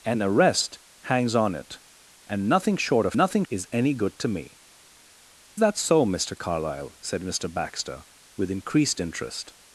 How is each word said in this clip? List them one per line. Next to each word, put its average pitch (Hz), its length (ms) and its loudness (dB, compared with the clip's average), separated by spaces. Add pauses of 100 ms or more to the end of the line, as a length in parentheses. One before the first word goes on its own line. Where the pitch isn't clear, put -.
"An 110 200 0
arrest 110 560 2 (220)
hangs 123 340 0
on 107 180 4
it - 260 -12 (460)
and 101 240 -2
nothing 185 260 4
short 117 300 2
of 95 120 0
nothing 190 300 2
is 92 240 -6
any 123 200 2
good 120 280 -2
to 135 80 -2
me." 85 320 -6 (1000)
"That 214 180 4
so, 156 300 4
Mister 95 280 -2
Carlyle?" 78 680 -4
said 90 220 -6
Mister 92 240 -6
Baxter, 80 600 -8 (280)
with 95 160 -2
increased 135 480 0
interest. - 540 -8 (220)